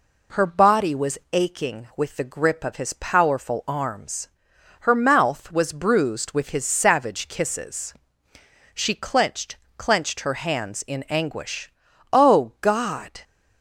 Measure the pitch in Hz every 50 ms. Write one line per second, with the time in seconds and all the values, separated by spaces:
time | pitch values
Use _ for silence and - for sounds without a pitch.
0 | _ _ _ _ _ _ - 208 196 170 - - 196 202 208 220 208 165 143 135
1 | 139 139 - - _ _ - 180 180 175 180 - 156 131 107 110 120 - _ -
2 | 147 143 - - 135 127 - 143 151 160 160 165 - 127 - - 131 - - _
3 | - - - 180 170 151 139 127 - - 120 113 - - 143 147 139 127 107 101
4 | 101 - - - - _ _ _ _ _ _ _ _ _ - _ - 240 240 240
5 | 233 262 294 262 147 120 143 - - - 170 160 170 160 151 147 165 202 247 202
6 | 147 120 107 110 - - - 147 139 - - 143 - - - - - 208 175 151
7 | 127 110 101 - - _ - - 165 - - - - - - - - - - -
8 | _ _ _ _ _ _ _ - _ _ _ _ _ _ _ - - - 208 _
9 | - - - 254 208 135 _ - - - - _ _ _ _ - - - 220 185
10 | 151 - - - - 143 135 - 139 170 151 123 107 98 104 - - - 139 135
11 | - - 151 160 160 151 143 110 73 - - - - _ _ _ _ _ _ _
12 | _ _ - 254 285 277 220 160 123 113 _ _ - 208 208 226 247 208 156 120
13 | - - _ - - _ _ _ _ _ _ _